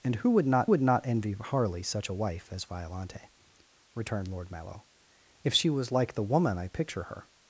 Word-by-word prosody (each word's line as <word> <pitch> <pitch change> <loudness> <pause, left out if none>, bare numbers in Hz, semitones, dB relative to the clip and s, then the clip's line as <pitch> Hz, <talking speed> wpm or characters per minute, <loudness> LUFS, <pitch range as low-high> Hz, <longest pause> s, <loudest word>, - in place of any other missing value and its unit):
"And 125 -2 0
who 245 - +3
would 205 - +5
not 130 - +4
would 200 -9 +5
not 130 0 +4
envy 110 -4 -1
Harley 100 -4 -2
such 100 +1 -2
a - - -4
wife 95 -3 -5
as 95 0 -6
Violante," 90 +2 -11 0.6
returned 110 -4 -5
Lord 90 -1 -10
Mallow, 80 -2 -13 0.6
"if - - 0
she 170 - +7
was 135 -4 -2
like 125 -2 +2
the 105 -2 -3
woman 140 - +3
I 90 +1 -6
picture 90 - -5
her?" - - -14
110 Hz, 200 wpm, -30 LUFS, 95-130 Hz, 0.6 s, she